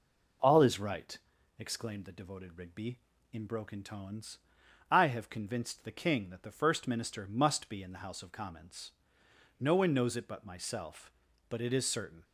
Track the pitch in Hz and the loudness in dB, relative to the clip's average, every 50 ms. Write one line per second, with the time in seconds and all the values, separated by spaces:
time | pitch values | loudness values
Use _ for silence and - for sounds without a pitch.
0 | _ _ _ _ _ _ _ _ - 135 147 160 143 117 - 101 101 101 95 80 | _ _ _ _ _ _ _ _ 6 8 10 10 10 8 6 2 -4 -4 -6 -6
1 | - - - - _ _ _ _ _ _ _ - 95 - - - - 113 104 101 | -8 -12 -16 -16 _ _ _ _ _ _ _ -14 -8 -8 -8 -8 -6 -8 -8 -8
2 | 90 95 85 - 98 85 98 95 92 90 82 87 90 87 85 110 107 120 123 _ | -8 -10 -12 -12 -12 -10 -10 -12 -12 -14 -12 -14 -14 -12 -10 -8 -8 -8 -8 _
3 | _ _ _ _ _ _ - 113 110 104 117 110 107 - 110 101 98 - 110 101 | _ _ _ _ _ _ -10 -10 -6 -4 -4 -6 -6 -6 -10 -10 -10 -10 -10 -10
4 | 95 95 104 110 - - - - _ _ _ _ _ - - _ _ _ 151 180 | -10 -8 -10 -10 -10 -14 -18 -18 _ _ _ _ _ -20 -20 _ _ _ 6 6
5 | 180 147 120 110 107 - - - 104 98 123 120 120 - - - - 110 - - | 6 6 2 -2 -6 -6 -8 -8 -4 -2 -4 -4 -4 -6 -10 -10 -12 -14 -12 -2
6 | - 180 151 120 98 90 92 - - 107 - - 151 156 160 - - 131 120 117 | 0 0 0 0 -2 -6 -12 -14 -14 -16 -4 2 2 2 2 2 -2 -2 -2 -2
7 | 113 - - 113 101 95 104 120 143 151 - - - _ 110 98 95 92 92 92 | -2 -4 -8 -8 -8 -4 2 4 4 4 4 2 -6 _ -10 -10 -10 -12 -12 -10
8 | - 95 87 - - 90 - - 107 95 82 80 80 90 - - - - _ _ | -10 -10 -10 -10 -14 -14 -10 -8 -8 -8 -10 -12 -18 -16 -16 -14 -16 -16 _ _
9 | _ _ _ _ _ _ _ _ - _ _ _ 123 143 170 190 196 175 143 131 | _ _ _ _ _ _ _ _ -20 _ _ _ 2 4 4 6 6 6 6 4
10 | 123 120 113 120 - - 110 - - 101 90 90 - - - 107 85 78 - - | 4 2 0 -4 -6 -8 -12 -12 -10 -14 -12 -10 -8 -6 -6 -6 -8 -10 -12 -16
11 | - - _ _ _ _ _ _ _ _ - 110 117 123 127 135 123 - - 117 | -20 -20 _ _ _ _ _ _ _ _ -4 -2 0 2 2 2 2 0 -2 -2
12 | 101 80 82 82 - _ | -6 -8 -14 -20 -20 _